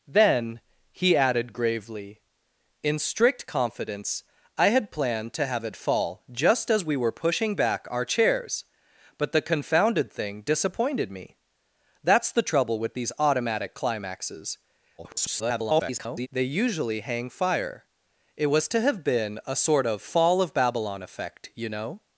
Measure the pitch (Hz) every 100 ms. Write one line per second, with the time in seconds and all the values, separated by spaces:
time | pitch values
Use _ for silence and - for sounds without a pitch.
0 | - 165 208 131 117 113 _ _ _ -
1 | 180 156 131 123 120 107 117 113 107 107
2 | 101 107 _ _ _ _ _ _ 147 151
3 | - - 240 262 - 147 120 - 110 101
4 | 101 - _ _ _ - 180 247 214 -
5 | 131 113 113 - 135 123 110 - - 120
6 | 90 95 - 120 160 233 - 214 160 139
7 | 120 - 165 170 220 175 117 101 - 123
8 | 123 - 220 110 - - - _ _ _
9 | - _ 147 156 - 156 - 160 214 190
10 | 117 - 104 104 117 151 190 - 254 262
11 | 104 95 - _ _ _ _ _ _ _
12 | - 220 - - - 143 117 110 117 -
13 | 120 - 151 135 120 107 101 - 123 110
14 | 95 92 - 90 101 - _ _ _ -
15 | 82 - - - 113 117 110 156 87 -
16 | 113 139 127 127 131 151 247 165 120 110
17 | 113 120 123 - 185 147 87 - _ _
18 | _ _ _ - 147 151 - 226 240 214
19 | 147 120 107 107 - 131 - 147 120 107
20 | - 170 165 185 175 147 123 117 107 98
21 | 92 - 87 - - - 113 107 110 202
22 | _